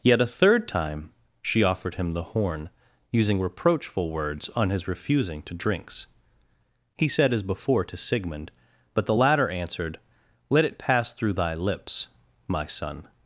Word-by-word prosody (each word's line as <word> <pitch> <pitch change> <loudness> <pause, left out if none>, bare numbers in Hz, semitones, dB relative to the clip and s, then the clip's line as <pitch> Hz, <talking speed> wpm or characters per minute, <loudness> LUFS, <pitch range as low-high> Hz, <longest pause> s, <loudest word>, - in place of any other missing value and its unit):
Yet 125 0 +7
a 125 - +4
third 200 - +5
time 75 -2 -4 0.3
she 110 - +3
offered 90 -1 0
him 85 -3 -3
the 85 0 -3
horn, 85 -5 -3 0.4
using 105 -4 +3
reproachful 95 - 0
words 75 -2 -4
on 110 -5 +2
his 95 -2 -2
refusing 90 - -1
to - - -12
drinks. 85 - -4 0.9
He 155 - +3
said 140 -3 +4
as 110 -3 0
before 95 0 0
to - - -11
Sigmund, 85 -10 -2 0.4
but - - +1
the 110 - +2
latter 135 +5 +5
answered: 85 -2 -5 0.5
"Let - - +6
it - - -4
pass 120 -2 +2
through 115 -4 -2
thy 85 -3 -1
lips, 90 +1 -2 0.4
my - - -2
son." - - -3
95 Hz, 160 wpm, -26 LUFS, 85-120 Hz, 0.9 s, Yet